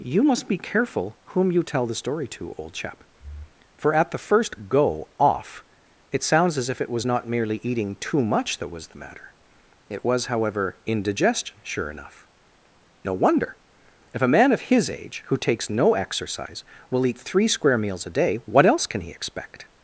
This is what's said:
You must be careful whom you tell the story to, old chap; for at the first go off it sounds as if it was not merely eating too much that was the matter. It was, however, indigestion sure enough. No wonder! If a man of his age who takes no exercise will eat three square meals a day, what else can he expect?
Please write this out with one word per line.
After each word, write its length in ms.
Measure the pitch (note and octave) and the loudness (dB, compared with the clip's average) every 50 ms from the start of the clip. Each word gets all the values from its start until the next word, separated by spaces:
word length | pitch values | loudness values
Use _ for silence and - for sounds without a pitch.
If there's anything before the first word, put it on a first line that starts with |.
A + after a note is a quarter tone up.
| - | -6
You 200 | B2+ C#3 F#3+ C#4 | 0 2 4 4
must 240 | D4+ B3+ - - | 4 4 2 0
be 100 | - G#3 | -4 -4
careful 580 | F3 - - - G#3+ B3 A#3 - G#2+ F2+ G#2 - _ _ | -4 -4 -2 0 0 0 0 -2 -4 -4 -4 -8 _ _
whom 260 | - - F#3 F#3 F#3+ | -4 0 2 2 4
you 100 | E3+ F3 | 2 2
tell 240 | E3 - - - B2 | 0 0 -2 -2 -2
the 80 | A2+ A2+ | -2 -4
story 340 | - - B2 C#3+ E3+ C#3 A2+ | -6 -4 -4 -4 -4 -6 -8
to, 260 | - - F#2 D#2+ - | -8 -12 -10 -10 -10
old 160 | - D#2 E2 - | -10 -12 -10 -10
chap; 300 | - - - - _ - _ _ _ - - - - - - _ _ _ _ _ | -10 -10 -10 -12 _ -20 _ _ _ -16 -16 -14 -14 -16 -18 _ _ _ _ _
for 160 | - - D3+ D#3 | -2 0 2 4
at 160 | D#3 E3+ - | 4 2 2
the 80 | - | -2
first 500 | - - - G#3 A3 A#3 - - - G#2 | -10 -2 2 2 2 2 0 -6 -12 -4
go 420 | F#2 C3 C#3 D3 G#2 D#2 D2+ - _ _ - | 0 2 4 4 2 0 -4 -8 _ _ 2
off 440 | C#3+ C3+ D#2+ - - - - - - _ _ _ _ _ _ _ _ _ | 2 2 2 0 -8 -14 -18 -20 -20 _ _ _ _ _ _ _ _ _
it 120 | - C3+ - | -6 -4 0
sounds 340 | - D#3 D#3+ F3 F3+ D3+ | 2 4 4 4 2 0
as 120 | C#3 A#2+ B2+ | -2 -4 -4
if 120 | B2+ - | -4 -4
it 80 | C3+ - | -4 -4
was 160 | A#2+ A#2 A2+ | -2 -2 0
not 240 | B2+ B2 A#2+ - | 0 0 -2 -2
merely 320 | A2+ A#2 A#2+ A2+ G#2+ A2 G#2+ | -2 -2 -2 0 -2 -2 -2
eating 340 | - B2 B2 A#2 G#2 G2 G2+ | -2 -2 -2 0 -2 -4 -6
too 260 | _ - - - D3 | _ -6 -2 0 0
much 380 | A#2+ G#2 B2 A3 C4 - - - | 2 2 0 0 -2 -4 -6 -8
that 120 | - E2 | -8 -10
was 160 | E2+ E2 D#2+ | -10 -12 -14
the 100 | - - | -14 -16
matter. 360 | C#2+ C#2+ - - - - - _ _ _ _ _ _ _ _ _ _ _ _ | -18 -16 -16 -16 -18 -20 -20 _ _ _ _ _ _ _ _ _ _ _ _
It 120 | G#2+ G2 | -10 -4
was, 260 | - A#2 B2 B2+ A#2+ | 0 0 0 0 0
however, 500 | - B2 A2+ A2+ G#2+ G2 G#2 G2 F2+ - - _ | -2 -2 0 0 0 0 0 -2 -2 -4 -8 _
indigestion 720 | - A2+ A2 F#2+ G#2 G2+ G#2 E3 A3 A#3+ - - - - - | -2 -2 0 0 -2 0 2 2 2 2 0 -8 -10 -14 -16
sure 280 | _ - - G#2+ E2 D2 | _ -10 -8 -6 -6 -6
enough. 400 | D2+ D2 C#2+ - - - - _ _ _ _ _ _ _ _ _ _ _ _ _ _ _ - | -8 -12 -16 -18 -20 -20 -20 _ _ _ _ _ _ _ _ _ _ _ _ _ _ _ -4
No 80 | G2 | -4
wonder! 460 | F#2 F#2+ C#3 C#4+ E4+ C#4 - - - _ _ _ _ _ _ _ _ _ _ _ - | -2 2 2 2 4 2 0 -4 -8 _ _ _ _ _ _ _ _ _ _ _ -2
If 80 | A#2+ | 0
a 120 | C3+ B2 C3+ | 2 4 6
man 200 | F#3 B3 C#4 A#3 | 6 6 6 4
of 180 | - - - | 2 2 4
his 180 | B3+ B3+ D#3+ - | 4 4 4 2
age 320 | D#2 - E2 - - - - | -4 -8 -10 -14 -14 -14 -2
who 100 | - C#3 | -2 -2
takes 320 | - - - A#2+ G#2+ - | 0 2 0 0 0 -2
no 280 | - G#2 A2 D3 A3 - | -4 0 2 4 4 4
exercise 680 | G2 F#2+ - - - - - - - C2+ - E2+ - - - - - - _ | 2 -2 -4 -6 -8 -6 -6 -8 -10 -10 -12 -12 -16 -16 -18 -20 -20 -8 _
will 160 | C3 B2+ C3 | 0 2 2
eat 140 | B2+ A#2+ - | 0 0 -4
three 280 | - - - F#3 G#3+ | -12 0 2 2 2
square 300 | A3 - - - D3 B2+ | 2 0 2 2 4 4
meals 280 | A2+ G#2+ G2+ F#2+ F2+ - | 4 0 -2 -4 -6 -8
a 40 | F#2 | -4
day, 300 | E2+ C3 F3 C3 F#2+ A#2 - | -2 0 0 0 0 -4 -6
what 200 | - G2 C3 D3+ | 4 6 6 8
else 200 | G3+ D4 E4+ - | 8 4 2 -2
can 160 | - - G2+ | -4 -6 -6
he 100 | F2 E2+ | -6 -8
expect? 540 | - - - - _ - - - - - - - _ _ | -12 -12 -12 -10 _ -12 -14 -14 -18 -20 -20 -20 _ _